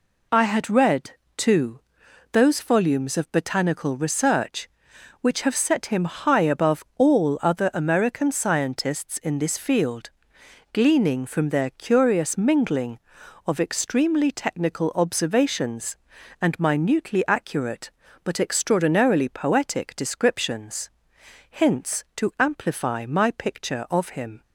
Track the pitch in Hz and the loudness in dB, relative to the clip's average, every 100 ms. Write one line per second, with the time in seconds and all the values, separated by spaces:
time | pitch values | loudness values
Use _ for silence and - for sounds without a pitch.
0 | _ _ _ 226 220 214 - 220 262 139 | _ _ _ 2 2 0 2 4 4 2
1 | - - _ - - 190 120 117 _ _ | -2 -20 _ -2 2 2 0 -8 _ _
2 | _ - _ 226 269 294 - 233 170 135 | _ -20 _ 4 4 2 2 2 2 0
3 | 135 - 156 170 - 190 180 156 147 131 | -2 -4 -2 -2 0 0 0 0 -4 -2
4 | 156 - 269 170 107 - - _ _ - | -4 0 2 2 -2 -10 -16 _ _ -20
5 | - _ 247 - 277 - - 311 - 196 | -20 _ -2 0 -2 -2 -2 -2 0 -2
6 | 175 - - 262 156 147 160 151 - - | -2 -2 2 4 4 4 2 0 -6 2
7 | 277 269 156 143 170 175 190 175 156 170 | 4 4 2 0 0 0 -2 0 0 2
8 | 233 - 285 - 214 156 135 131 135 147 | 0 0 -2 -2 -2 0 0 -2 -4 -6
9 | - - 156 143 156 - - 262 139 117 | -8 -8 -4 -2 -4 -4 0 0 0 -4
10 | - _ _ _ - - _ - 254 320 | -16 _ _ _ -20 -20 _ 2 4 4
11 | 180 127 131 - 151 143 131 - - 240 | 2 0 -2 -2 0 0 -2 -6 0 2
12 | 254 190 156 - 226 302 233 143 120 117 | 4 2 -2 -2 2 2 2 -2 -4 -12
13 | _ - - - - 147 165 - - 240 | _ -20 -20 -8 -4 -2 -2 -4 -2 0
14 | 320 311 294 - - - 170 - 165 - | 2 2 0 -2 -8 -2 -4 -2 -2 0
15 | 175 - 160 226 277 - 123 117 - - | -2 -2 0 0 0 -2 -6 -6 -10 -14
16 | _ - - - 175 - 160 147 170 320 | _ -20 -20 -2 -2 0 0 2 2 0
17 | - 214 - 208 - 156 120 117 - _ | 0 -2 0 -2 -2 -4 -4 -6 -14 _
18 | _ - - 170 143 - - 208 165 170 | _ -10 -8 -4 -2 -2 0 2 4 4
19 | 254 175 131 - 139 233 - 131 - - | 4 2 0 -2 0 0 0 -6 -8 -8
20 | - - 240 - - 113 107 - - _ | -8 0 0 0 -6 -6 -10 -12 -12 _
21 | _ _ - - _ - 311 131 - - | _ _ -20 -20 _ 0 2 2 -4 -8
22 | - - 220 - - - - - 131 117 | -10 -6 -6 0 -2 0 -6 -2 -4 -4
23 | 117 165 220 - - - - 123 120 - | -2 0 0 -2 -8 -8 -8 -6 -2 -4
24 | 180 - 117 110 _ | -2 -10 -10 -14 _